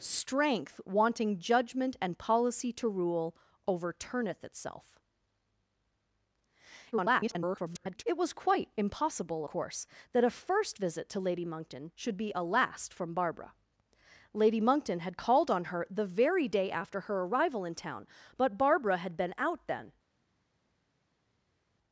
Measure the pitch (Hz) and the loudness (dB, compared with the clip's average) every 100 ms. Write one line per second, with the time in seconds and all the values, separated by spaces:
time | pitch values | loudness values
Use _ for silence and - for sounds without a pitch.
0 | - - - 262 294 220 127 - - 196 | 0 0 2 2 4 2 -2 -12 -2 4
1 | 220 226 214 190 170 233 240 262 262 - | 4 4 0 0 4 4 4 -2 -2 -2
2 | 180 170 - 233 240 233 247 - 233 190 | -4 -2 2 4 4 0 -6 -2 -2 0
3 | 175 170 165 - _ _ - 175 170 - | 0 0 -2 -8 _ _ -2 0 -2 -6
4 | - 247 214 156 - - - - _ _ | -6 -2 -2 -4 -10 -10 -10 -10 _ _
5 | _ _ _ _ _ _ _ _ _ _ | _ _ _ _ _ _ _ _ _ _
6 | _ _ _ _ _ _ - - - 220 | _ _ _ _ _ _ -20 -20 -4 0
7 | 185 240 220 - 170 190 170 170 190 180 | 2 2 0 -2 -2 -2 -6 -6 -10 -6
8 | - 330 359 - - 381 - - 202 - | -4 0 -2 0 2 2 0 -2 -4 0
9 | 311 - 180 160 147 180 - - - - | -4 -2 -6 -6 -4 -6 -6 -8 -12 -18
10 | - 240 240 - - 392 415 - 185 160 | -2 2 2 0 -2 0 0 -2 -4 -4
11 | - 202 185 175 170 160 160 131 156 - | -6 -4 -2 -2 -4 -6 -10 -12 -14 -6
12 | 240 190 214 180 170 220 - - - - | -6 -4 -4 -4 0 2 0 -4 -14 -8
13 | 170 170 175 - 98 _ _ _ _ _ | -6 -2 -2 -4 -14 _ _ _ _ _
14 | _ - - 214 214 220 220 285 285 175 | _ -20 -12 4 4 6 4 4 2 -4
15 | 175 180 - 262 320 190 156 170 - 190 | -4 -4 4 4 6 0 0 -4 -2 -2
16 | 208 180 269 381 254 196 190 165 196 196 | -2 4 4 4 2 0 0 -2 -4 -8
17 | - 196 180 247 339 240 175 170 170 113 | -4 -2 0 2 0 0 -6 -6 -8 -10
18 | - - - - 254 196 277 339 214 180 | -12 -20 -20 0 0 4 4 4 4 0
19 | 180 165 180 180 285 349 - 131 110 _ | -2 -4 -4 -2 -4 -4 -6 -8 -8 _
20 | _ _ _ _ _ _ _ _ _ _ | _ _ _ _ _ _ _ _ _ _
21 | _ _ _ _ _ _ _ _ _ | _ _ _ _ _ _ _ _ _